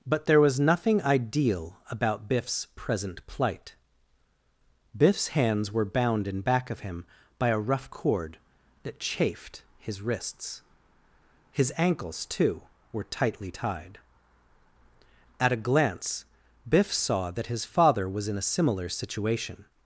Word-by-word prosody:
But 155 0 0
there 155 -2 +8
was 140 -2 +5
nothing 170 +8 +4
ideal 115 - +1
about 110 -3 -2
Biff's 125 -1 -1
present 100 -5 -5
plight. - - -4 1.2
Biff's 200 - +5
hands 110 -7 +1
were 110 -1 +1
bound 110 -1 0
in 95 -1 -4
back 125 +4 +1
of - - -6
him 85 -4 -9 0.3
by 120 -2 +2
a 110 -2 +2
rough 130 +4 -2
cord 80 -4 -2 0.5
that - - -10
chafed - - -3
his 100 -3 -9
wrists. 115 -4 -5 0.9
His 135 0 +1
ankles, 165 - 0
too, - - 0 0.3
were - - -5
tightly - - -3
tied. - - -7 1.4
At 125 0 +4
a - - +1
glance, 130 +5 +1 0.4
Biff - - +4
saw 90 -2 +1
that 115 +6 -6
his 115 -2 -3
father 145 - +4
was 105 +2 -4
in 105 - -2
a 100 - 0
similar 105 - +1
situation. 110 +5 -4
115 Hz, 135 wpm, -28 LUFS, 100-135 Hz, 1.4 s, there